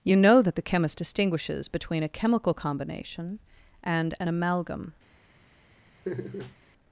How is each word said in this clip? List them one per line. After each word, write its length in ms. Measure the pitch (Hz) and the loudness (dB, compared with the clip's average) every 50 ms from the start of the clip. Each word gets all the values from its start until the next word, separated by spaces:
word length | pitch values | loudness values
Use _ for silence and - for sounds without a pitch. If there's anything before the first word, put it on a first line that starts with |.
| _ | _
You 120 | 185 190 | 6 6
know 260 | 196 190 202 233 262 | 8 8 8 8 8
that 140 | 226 185 - | 6 4 0
the 80 | - - | -2 -2
chemist 340 | - - 175 165 151 - | 0 0 2 2 0 -2
distinguishes 680 | - 170 - - - 202 196 165 156 - - 151 139 139 | -4 -6 -4 0 0 0 0 0 -2 -4 -6 -6 -6 -6
between 340 | - - 170 - - 165 160 | -6 -6 -8 -6 -4 -2 -2
a 80 | 156 151 | -2 -4
chemical 440 | - - - 226 240 220 - 180 160 | -4 -2 0 2 2 2 2 0 -2
combination 880 | - - 151 143 135 139 160 131 - - - - - 170 175 202 220 _ _ - - - _ _ - - | 0 -4 -6 -4 -4 -6 -8 -10 -10 -12 -12 -12 -10 -10 -10 -12 -14 _ _ -20 -20 -20 _ _ -10 -4
and 320 | 175 165 165 165 165 - - | -2 -2 0 0 -2 -2 -4
an 100 | 185 | -4
amalgam. 680 | 170 170 170 175 175 180 180 170 - - - - 170 - _ _ _ _ _ _ _ _ _ _ _ _ _ _ _ _ _ _ _ _ _ _ 185 175 - - - - 196 190 - - _ _ _ _ _ _ _ | -2 -2 0 0 0 0 -2 -2 -6 -8 -10 -10 -14 -16 _ _ _ _ _ _ _ _ _ _ _ _ _ _ _ _ _ _ _ _ _ _ -8 -8 -8 -10 -10 -12 -12 -14 -14 -18 _ _ _ _ _ _ _